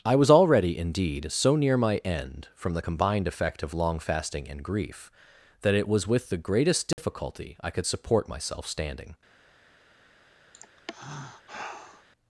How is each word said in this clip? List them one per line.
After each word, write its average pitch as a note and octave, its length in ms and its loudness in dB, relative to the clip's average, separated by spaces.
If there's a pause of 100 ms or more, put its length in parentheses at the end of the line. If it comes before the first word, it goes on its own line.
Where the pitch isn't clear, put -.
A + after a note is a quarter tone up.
I A#2 120 4
was C#3+ 160 8
already, D3 460 8
indeed, D#2+ 540 -2
so C3+ 240 2
near C#3 220 2
my A2 200 2
end C2+ 580 -6
from F2+ 180 -4
the E2 80 -2
combined F#2 480 0
effect - 360 -4
of D#2 100 -8
long E2 260 -2
fasting D#2 480 -6
and C#2+ 160 -12
grief, F2+ 480 -6 (500)
that G2+ 140 2
it G2+ 140 0
was G2+ 180 0
with A#2+ 240 -2
the F#2 80 -2
greatest A#2+ 500 0
difficulty - 720 -8
I E2 100 -6
could - 160 -4
support - 420 -2
myself - 400 -10
standing. D2+ 480 -8 (3250)